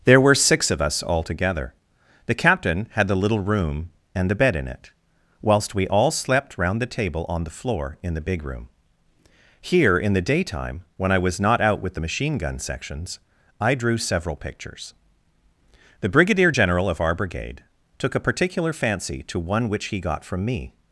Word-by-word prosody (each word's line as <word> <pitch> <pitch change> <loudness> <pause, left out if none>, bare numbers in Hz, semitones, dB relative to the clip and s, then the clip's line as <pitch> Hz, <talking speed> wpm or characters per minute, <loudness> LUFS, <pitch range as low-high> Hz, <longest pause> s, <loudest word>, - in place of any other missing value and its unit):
There 130 +1 +9
were 140 +1 +8
six 140 +1 +5
of - - -1
us - - 0
altogether. 85 -2 -3 0.5
The - - +1
Captain 95 +8 +3
had 105 -2 +2
the 95 -2 0
little 105 +2 +1
room 85 -6 -2 0.3
and 90 0 0
the 105 - -2
bed 135 -1 +5
in 70 -5 -5
it, 65 - -14 0.5
whilst 105 -1 +2
we 95 -1 0
all - - +4
slept - - 0
round 95 +7 -1
the 125 - -5
table 85 -7 -3
on 85 -1 -3
the 80 - -10
floor 75 +1 -6
in 85 -3 -5
the 80 -1 -8
big 90 -4 -3
room. 65 -3 -11 0.9
Here, 170 - +4
in 105 0 0
the 95 - +2
daytime, 90 - -3
when 95 0 -1
I 95 - +4
was 90 0 -1
not 110 +4 +3
out 105 -2 +3
with 95 -1 -6
the 80 - -8
machine 135 - -2
gun 70 - -6
sections, 85 +6 -8 0.4
I 125 +6 +2
drew 120 -3 0
several 90 -7 -2
pictures. - - -13 1.1
The - - -2
Brigadier 175 +2 +6
General 95 -6 +3
of - - -3
our 80 0 +1
brigade 95 -1 -8 0.3
took - - -3
a - - 0
particular 180 -3 -1
fancy 100 - -3
to 90 - -6
one 105 +8 -1
which 105 0 -3
he 105 - -5
got - - -5
from 95 +2 -5
me. 125 0 -5
95 Hz, 190 wpm, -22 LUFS, 85-115 Hz, 1.1 s, There